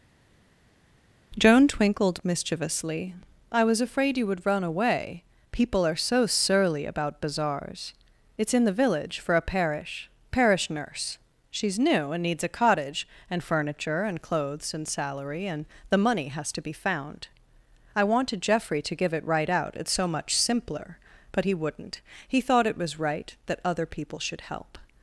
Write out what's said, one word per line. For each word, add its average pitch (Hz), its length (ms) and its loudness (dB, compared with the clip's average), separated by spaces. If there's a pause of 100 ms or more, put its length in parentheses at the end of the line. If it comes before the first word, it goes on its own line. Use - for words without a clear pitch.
(1400)
Joan 233 300 8
twinkled 202 560 2
mischievously. 170 920 -4 (360)
"I 233 120 4
was 226 180 4
afraid 269 380 0
you 226 80 0
would 190 180 -4
run 196 180 2
away. 175 600 -2 (280)
People 220 320 2
are 165 120 2
so 240 320 2
surly 180 580 2
about 147 360 -4
bazaars. 147 760 -6 (420)
It's 214 160 0
in 247 120 6
the 196 140 2
village; 175 400 0
for - 160 2
a 165 60 6
parish 165 680 -2 (200)
parish 226 400 4
nurse. - 480 -8 (320)
She's 202 300 -2
new, 220 320 4
and 170 100 -2
needs 170 220 0
a 170 60 -2
cottage 170 580 2 (240)
and 175 120 -4
furniture, 156 600 -2
and 190 180 -4
clothes 151 540 -4
and 156 120 -6
salary, 143 600 -6
and 151 180 -6 (240)
the 196 80 4
money 202 300 2
has 147 240 -6
to 165 100 -6
be 151 120 -8
found. 156 560 -6 (680)
I 208 80 4
wanted 226 380 2
Geoffrey 202 420 0
to - 120 -6
give 170 180 0
it 160 120 -4
right 156 240 0
out, 175 260 -2
it's - 160 -6
so 185 160 0
much 156 280 -4
simpler, - 640 -2 (320)
but 185 140 0
he 196 80 2
wouldn't. 156 480 -6 (260)
He 262 140 2
thought 240 260 4
it 214 100 -2
was 156 220 -4
right 156 360 -4 (120)
that 170 180 -2
other 170 220 -2
people 156 320 -10
should - 220 -8
help." - 360 -12 (240)